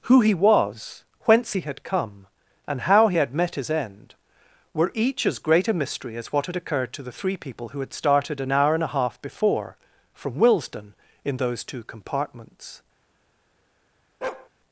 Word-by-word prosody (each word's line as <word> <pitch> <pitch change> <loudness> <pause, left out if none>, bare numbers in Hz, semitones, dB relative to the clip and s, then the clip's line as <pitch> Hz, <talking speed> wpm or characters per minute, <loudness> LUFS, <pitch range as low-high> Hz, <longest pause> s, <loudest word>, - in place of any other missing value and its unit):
Who 255 +1 +8
he 215 -1 +5
was, 205 +4 +2 0.2
whence 230 0 +5
he 195 - 0
had 140 -5 -8
come, 100 - -4 0.4
and 140 -4 -4
how 210 +5 +7
he 180 -4 0
had 140 -5 +1
met 175 +2 0
his 140 +1 -5
end 130 -11 -4 0.6
were 165 +3 +1
each 240 +4 0
as - - 0
great 165 +5 +4
a 225 - +2
mystery 135 - -4
as 115 - -8
what 145 -1 +1
had 180 - -7
occurred 135 -8 -3
to 140 - -9
the 125 -2 -10
three 190 +10 -3
people 120 -7 -10
who 140 - -8
had 135 - -7
started 145 0 +1
an 135 0 -3
hour 145 +3 +4
and 165 - -1
a 155 - -5
half 125 -3 -1
before - - -1 0.4
from 125 - -8
Willesden 150 - +2 0.3
in 140 -3 -3
those 120 -3 -2
two 125 -3 -9
compartments. 110 -3 -8
145 Hz, 175 wpm, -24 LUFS, 125-185 Hz, 0.6 s, Who